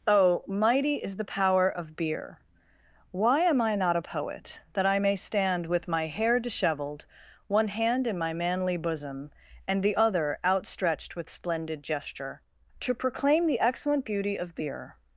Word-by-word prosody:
Oh, 190 -4 +5
mighty 240 +9 +2
is 195 -8 -4
the 215 - -4
power 190 -1 +3
of 160 -4 -8
beer! 160 -2 -4 0.7
Why 235 - +3
am 330 -8 +4
I 220 -2 +1
not 180 -3 +1
a 170 - +1
poet, - - -7
that 190 -1 +2
I 195 0 +3
may 200 0 +2
stand 185 -3 +1
with 175 0 -1
my 165 -2 -1
hair 225 +10 +2
dishevelled, 150 -11 0 0.4
one 215 +2 +2
hand 230 +4 0
in 210 -5 -2
my 165 -1 -2
manly 180 +1 -1
bosom 145 -4 -5 0.4
and 195 0 0
the 205 0 +2
other 180 -10 +2
outstretched 180 -3 0
with 170 -2 -7
splendid 160 -3 -2
gesture, 145 -1 -6 0.4
to 250 - +2
proclaim 280 +6 +2
the 280 -7 +1
excellent 275 +3 +2
beauty 200 -1 -2
of 175 -1 -7
beer? 150 -4 -7
190 Hz, 160 wpm, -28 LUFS, 165-225 Hz, 0.7 s, Oh